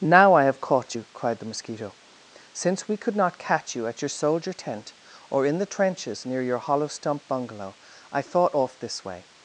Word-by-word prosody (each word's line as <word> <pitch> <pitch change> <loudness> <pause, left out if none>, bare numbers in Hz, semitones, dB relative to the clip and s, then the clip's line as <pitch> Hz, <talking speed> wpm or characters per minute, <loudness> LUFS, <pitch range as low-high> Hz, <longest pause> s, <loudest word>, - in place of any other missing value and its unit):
"Now 185 +3 +10
I 140 - +8
have 135 -1 +2
caught 130 -4 0
you!" 115 -2 -7
cried 120 -2 -3
the - - -12
mosquito. 110 -2 -9 0.6
"Since 185 +2 -1
we 215 - -1
could 230 0 -4
not 180 -3 +2
catch 160 -7 -1
you 115 -2 -4
at 115 0 -8
your 145 - -2
soldier 160 +6 -1
tent 115 - -10 0.3
or 135 0 +1
in 145 +5 +1
the 200 - -1
trenches 190 -1 -2
near 130 0 -3
your 125 -1 -1
hollow 145 0 0
stump 145 0 -4
bungalow, 115 -7 -6 0.4
I 140 - 0
thought 175 -1 +2
off 130 -3 0
this 120 -4 -8
way. 90 -1 -12
140 Hz, 205 wpm, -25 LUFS, 120-175 Hz, 0.6 s, Now